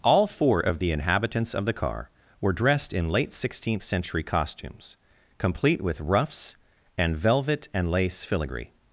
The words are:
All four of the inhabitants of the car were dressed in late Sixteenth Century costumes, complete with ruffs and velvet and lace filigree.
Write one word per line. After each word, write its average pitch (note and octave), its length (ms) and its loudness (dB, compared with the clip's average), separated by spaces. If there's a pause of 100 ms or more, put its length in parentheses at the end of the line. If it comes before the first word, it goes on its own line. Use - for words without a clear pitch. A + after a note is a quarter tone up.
All E3 220 6
four C3 360 2
of F#2 180 0
the F2 120 0
inhabitants G2+ 600 0
of G2 140 -2
the A2+ 60 0
car A1+ 360 -6 (300)
were G2 140 2
dressed C3+ 380 2
in E2 180 0
late G#2+ 220 0
Sixteenth - 520 -4
Century F2 420 -2
costumes, - 720 -4 (420)
complete C#3 440 2
with E2+ 180 -2
ruffs F#2+ 560 0 (420)
and E2 200 0
velvet C3+ 560 0
and F2 180 0
lace F#2 320 0
filigree. C2+ 480 -4 (220)